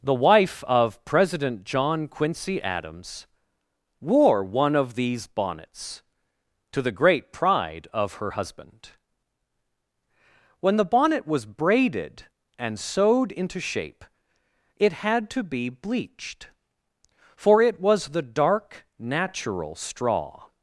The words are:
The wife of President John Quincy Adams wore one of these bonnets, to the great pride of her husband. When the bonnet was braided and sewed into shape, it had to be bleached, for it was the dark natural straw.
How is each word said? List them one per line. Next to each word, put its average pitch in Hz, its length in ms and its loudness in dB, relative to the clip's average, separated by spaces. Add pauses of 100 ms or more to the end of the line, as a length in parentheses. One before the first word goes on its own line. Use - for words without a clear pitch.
The 139 120 2
wife 185 480 4
of 120 420 2
President 143 580 0
John 147 440 -2
Quincy 165 520 -4
Adams 85 680 -8 (720)
wore 175 440 4
one 131 320 0
of 127 200 0
these 123 320 -4
bonnets, - 760 -8 (720)
to 139 100 -2
the 123 100 -2
great 135 400 2
pride 82 640 0
of 104 220 -2
her 104 160 -6
husband. - 640 -10 (1700)
When 196 160 2
the 214 80 4
bonnet 240 420 2
was 147 180 -2
braided 151 840 0 (300)
and 110 220 -6
sewed 220 540 2
into 180 260 -6
shape, - 460 -8 (720)
it 202 160 2
had 214 380 -2
to 254 120 -4
be 131 240 -4
bleached, - 800 -8 (880)
for 214 260 6
it 233 200 2
was 202 260 2
the 151 140 -4
dark 151 640 -2 (120)
natural 113 760 -6
straw. 95 760 -4 (140)